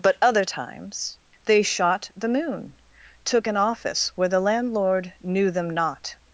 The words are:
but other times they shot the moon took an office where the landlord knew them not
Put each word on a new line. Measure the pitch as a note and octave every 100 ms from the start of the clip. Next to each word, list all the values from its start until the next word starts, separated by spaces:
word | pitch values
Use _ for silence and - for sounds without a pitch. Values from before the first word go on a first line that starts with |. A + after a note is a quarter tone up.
but | F#3+ -
other | A#3+ A3
times | F#3+ - B2 - F#3+ - - - _ _
they | - G#3
shot | G3+ - F3 F#3+ - -
the | A3+
moon | B3+ E4 F3+ C#3+ - _ - - -
took | - A#3+ A3
an | G#3
office | G#3 A3+ - - - -
where | F3+
the | F#3
landlord | F#3+ A#3 B3 G#3+ F#3+ F#3+ F3+ -
knew | F#3 F#3+ G3
them | F3+ E3+
not | E3 D#3+ C#3 - - _